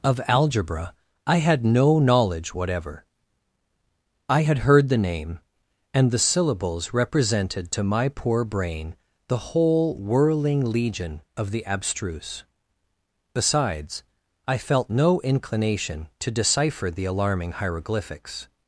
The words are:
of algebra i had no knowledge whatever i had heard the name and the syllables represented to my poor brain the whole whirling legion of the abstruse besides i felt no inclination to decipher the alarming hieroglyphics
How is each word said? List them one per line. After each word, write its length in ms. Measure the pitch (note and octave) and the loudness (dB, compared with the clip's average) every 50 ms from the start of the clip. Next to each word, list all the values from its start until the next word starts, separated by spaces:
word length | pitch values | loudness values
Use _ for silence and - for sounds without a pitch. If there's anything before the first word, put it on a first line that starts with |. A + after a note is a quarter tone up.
| - | 2
of 180 | C#3 B2+ A#2+ C3 | 0 0 0 0
algebra 640 | - A#2 C3 D#3 D3+ B2+ A2 F2+ - D#2+ D#2+ F2 - - _ _ _ _ _ _ | 2 2 4 2 2 2 -2 -2 -2 -6 -6 -8 -10 -14 _ _ _ _ _ _
i 100 | - E3 | 0 0
had 280 | F3 D3+ E3+ D#3+ C3 A2+ | 2 4 2 2 2 2
no 340 | A2+ A#2 B2 C3+ D3 D#3+ D#3 | 4 4 6 6 4 4 4
knowledge 540 | C#3+ B2+ B2 B2 A2+ F#2+ F2 E2 D#2+ - - | 4 4 4 4 4 2 -2 -6 -8 -8 -6
whatever 520 | F2+ F2+ F2 F2+ F2 D#2+ D2+ D2 - _ _ _ _ _ _ _ _ _ _ _ _ _ _ _ _ _ _ _ _ _ _ _ _ _ | -6 -4 -4 -4 -4 -6 -10 -14 -16 _ _ _ _ _ _ _ _ _ _ _ _ _ _ _ _ _ _ _ _ _ _ _ _ _
i 160 | - C3 D#3 | 0 0 2
had 180 | D#3 D3+ D3+ B2 | 4 2 2 2
heard 300 | - C#3+ C#3+ C#3+ C#3+ C3 | 4 6 6 6 6 6
the 80 | C3+ | 2
name 420 | A2+ G2+ F2+ E2+ D#2+ D2+ E2 E2+ - _ _ _ _ _ _ _ _ _ _ - | 2 2 0 -2 -4 -6 -8 -10 -10 _ _ _ _ _ _ _ _ _ _ 2
and 180 | C3+ C3 A#2+ | 4 4 4
the 80 | A#2+ A#2 | 4 2
syllables 760 | - - - F3 F3+ D3+ A#2 F2 F#2+ F2+ E2 E2+ - - - | 0 0 2 2 0 0 0 -2 -2 -4 -4 -6 -8 -2 0
represented 800 | A#2+ B2 - - D#3 B2 G2+ A#2 G#2 G2 F#2+ - G2 F2 - | -2 0 2 2 0 2 2 2 0 0 -2 -4 -8 -6 -6
to 120 | - - G2+ | -4 -2 0
my 260 | G2 G#2 A2+ B2+ C#3+ | 0 2 2 0 -2
poor 360 | - - - B2 A2+ A#2 A#2+ | -4 -4 -2 0 0 0 -2
brain 500 | G#2+ G#2 G2 F#2 E2+ D#2+ D#2 D#2 D#2+ - _ _ _ _ _ _ | -2 -2 -4 -2 -4 -4 -6 -8 -10 -12 _ _ _ _ _ _
the 100 | - B2+ | -4 -4
whole 580 | A#2 - - - E3 E3 D#3+ D#3+ D#3+ E3 D#3+ - | -4 -4 -2 0 2 4 4 4 2 2 0 -2
whirling 680 | - G2+ G2+ A2+ C3 D3 D#3 D#3+ D3+ C#3+ D3 C#3+ C#3+ C3 | -6 -4 0 2 4 4 4 2 2 0 0 2 2 0
legion 560 | A#2 A2 A#2+ A#2+ A#2 G2+ - F2 E2 D#2 D2+ _ _ _ | 0 0 0 0 0 -2 -4 -8 -8 -8 -12 _ _ _
of 140 | - A2 G2 | -6 -4 -4
the 140 | G2+ A2+ - | -4 -6 -4
abstruse 800 | F#2+ G2 F#2+ F2+ - - - A2 F2+ D#2+ D#2 - - - - - _ _ _ _ _ _ _ _ _ _ _ _ _ _ _ _ _ _ | -4 -4 -4 -4 -6 -6 -6 -6 -8 -8 -8 -12 -12 -14 -14 -16 _ _ _ _ _ _ _ _ _ _ _ _ _ _ _ _ _ _
besides 720 | A#2+ A2 - - D3+ C#3 G#2+ E2 D2+ D2+ - - - _ _ _ _ _ _ _ _ _ | -2 0 2 2 2 0 0 -4 -6 -8 -12 -14 -16 _ _ _ _ _ _ _ _ _
i 100 | - C3+ | -4 -4
felt 320 | A#2+ - - D3 C3 A#2+ - | -4 0 2 2 2 2 0
no 320 | A2 B2+ D3 F3 F#3 F3 | 0 2 4 4 2 2
inclination 880 | - C3 C#3 C3+ - - A#2 A2 G#2+ A2 G#2+ F#2+ - - - D#2 D#2+ - _ _ | 2 0 0 0 0 -2 -2 0 0 0 0 -2 -4 -6 -8 -10 -10 -14 _ _
to 120 | - B2 | -6 -4
decipher 600 | A2 A#2 G#2+ - - C#3+ D3 D#3 - - G2 F#2 | -2 0 0 0 2 2 0 -2 -2 -4 -6 -4
the 140 | E2 F#2+ F#2+ | -4 -2 -4
alarming 480 | F#2 F#2 G2 G2+ G2+ G2 F2+ E2+ F2 E2+ | -2 -2 0 0 0 0 -2 -4 -6 -6
hieroglyphics 960 | - G#2 F#2 E2+ E2 - - A2 G#2+ - - D#2 C#2+ _ - - - - _ _ _ _ | -4 -4 -4 -4 -4 -4 -4 -4 -4 -4 -6 -14 -14 _ -14 -14 -14 -16 _ _ _ _